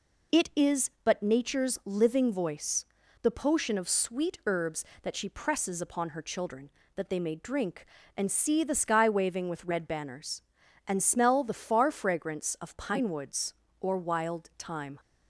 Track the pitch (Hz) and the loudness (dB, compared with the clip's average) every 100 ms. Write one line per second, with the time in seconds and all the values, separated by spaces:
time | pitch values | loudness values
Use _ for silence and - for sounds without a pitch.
0 | _ _ _ 320 - - 285 277 - _ | _ _ _ 4 4 4 4 4 -2 _
1 | - 208 208 233 233 269 262 - 202 202 | 2 2 4 2 2 -2 -2 -4 -6 4
2 | 233 262 247 185 170 151 - - - _ | 4 4 2 0 -2 -4 -4 -4 -6 _
3 | _ _ 233 - 277 311 - 202 180 - | _ _ -2 0 0 0 0 -2 0 -2
4 | - 233 330 - - 185 165 160 - - | 0 -2 -4 -2 -2 0 -2 -6 -12 -10
5 | - - 196 - - - - 170 170 - | -8 -6 -8 -6 -4 -2 -4 -6 -6 -4
6 | 165 156 - - 180 135 143 _ _ - | -6 -6 -8 -6 -6 -8 -16 _ _ -8
7 | 190 185 170 160 - 277 190 - - - | -4 -2 -2 -6 -4 -2 -2 -4 -20 -20
8 | - - 196 - - 311 311 285 - 220 | -14 -4 -2 0 2 2 2 0 4 4
9 | 220 202 185 180 180 170 175 170 160 156 | 6 4 0 -2 -4 -6 -2 -4 -2 -6
10 | 143 127 - - _ _ _ _ - 196 | -6 -10 -10 -12 _ _ _ _ -4 0
11 | - 240 240 262 240 - - 226 277 - | 2 4 4 4 0 -6 0 4 4 2
12 | 202 170 160 151 - - 165 - - 208 | -2 -2 -4 -6 -6 -8 -10 -12 -4 -2
13 | 233 156 139 - - _ _ _ 190 190 | 0 -2 -6 -6 -6 _ _ _ -2 -2
14 | 170 165 165 170 - _ - 160 143 139 | 0 -2 -2 -6 -10 _ -8 -8 -8 -12
15 | _ _ | _ _